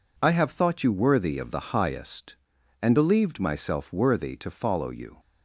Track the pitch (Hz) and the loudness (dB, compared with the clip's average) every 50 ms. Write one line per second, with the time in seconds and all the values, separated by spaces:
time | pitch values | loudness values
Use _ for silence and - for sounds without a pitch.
0 | _ _ _ _ - 156 170 170 160 135 - - 180 175 170 - - 127 104 92 | _ _ _ _ 2 2 4 2 0 -2 0 0 0 0 0 0 0 0 2 2
1 | 110 139 143 123 87 82 71 67 62 60 - 71 - - - 113 95 78 65 62 | 2 2 2 2 2 -2 -4 -4 -6 -6 -6 -8 -6 -2 -2 0 0 0 -2 -6
2 | 58 - - - _ - - _ _ _ _ _ _ _ _ _ 104 117 120 151 | -10 -14 -16 -18 _ -20 -20 _ _ _ _ _ _ _ _ _ 2 4 4 4
3 | 151 165 208 220 220 175 - - 95 82 76 78 - - 82 71 - - - 90 | 4 4 4 2 2 0 -2 -2 -2 -2 -2 -4 -4 -4 -4 -4 -4 -6 -2 0
4 | 117 135 123 82 73 67 65 - - 90 - _ - 113 95 85 69 64 62 58 | 2 2 2 0 -2 -6 -8 -8 -10 -12 -8 _ -2 -2 -2 -2 -2 -6 -8 -10
5 | 60 55 - - _ _ _ _ | -14 -16 -16 -20 _ _ _ _